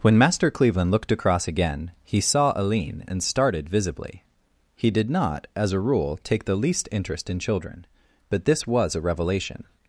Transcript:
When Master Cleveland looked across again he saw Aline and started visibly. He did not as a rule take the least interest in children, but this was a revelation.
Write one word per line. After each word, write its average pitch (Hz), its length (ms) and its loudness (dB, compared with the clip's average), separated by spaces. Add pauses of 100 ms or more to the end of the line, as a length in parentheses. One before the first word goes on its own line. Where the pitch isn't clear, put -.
When 110 160 6
Master 156 320 4
Cleveland 92 400 2
looked 104 220 0
across 92 360 2
again 82 440 -2 (120)
he 104 180 0
saw 143 340 2
Aline 101 520 -2
and 92 140 -4
started 90 480 0
visibly. 92 540 -4 (520)
He 117 140 2
did 110 220 0
not 120 340 -2 (100)
as 101 180 0
a 95 60 0
rule 95 440 0
take 110 220 -2
the 98 100 0
least 143 340 -2
interest 95 380 -6
in 90 100 -4
children, 90 480 -4 (440)
but 98 160 0
this 156 200 2
was 117 280 0
a 82 80 -2
revelation. 87 640 -2 (220)